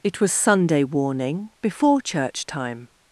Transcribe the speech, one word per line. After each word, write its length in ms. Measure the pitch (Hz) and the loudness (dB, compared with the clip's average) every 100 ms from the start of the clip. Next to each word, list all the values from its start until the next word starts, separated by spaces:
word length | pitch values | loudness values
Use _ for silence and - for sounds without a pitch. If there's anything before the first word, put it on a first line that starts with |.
It 160 | 202 - | -2 0
was 140 | 196 | 0
Sunday 500 | - - 196 170 151 | 2 4 4 4 2
warning, 680 | 135 147 139 131 131 170 214 _ | 2 0 -2 -2 -4 -4 -10 _
before 400 | 220 - 294 277 | -6 2 2 2
church 480 | - 165 131 - - | 0 -4 -4 -6 -8
time. 420 | 143 123 117 120 _ _ | -8 -8 -10 -16 _ _